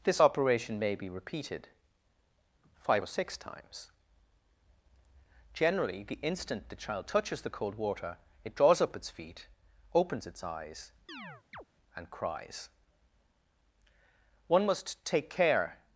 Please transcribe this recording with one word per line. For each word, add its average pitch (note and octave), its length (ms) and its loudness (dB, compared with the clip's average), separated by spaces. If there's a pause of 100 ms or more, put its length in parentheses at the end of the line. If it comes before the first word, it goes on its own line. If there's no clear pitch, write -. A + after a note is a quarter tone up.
This F3+ 180 4
operation B2+ 580 4
may G#2 160 0
be F#2+ 140 -8
repeated F#2 580 -8 (1080)
five G#2 280 2
or F#2+ 60 -6
six - 320 -6
times; - 540 -16 (1600)
generally D#3 520 0
the - 160 -8
instant D3 480 -4
the - 160 -12
child G2 220 -6
touches - 360 0
the - 140 -8
cold G#2 200 -4
water G2+ 420 -4 (260)
it - 120 -10
draws E3 260 6
up - 140 -2
its - 120 -10
feet, - 380 -14 (480)
opens E3+ 320 2
its - 160 -12
eyes, D#2 480 -8 (1040)
and F2 160 -12
cries. - 580 -8 (1800)
One F#3+ 200 6
must - 380 -2
take - 260 0
care B2 460 2 (180)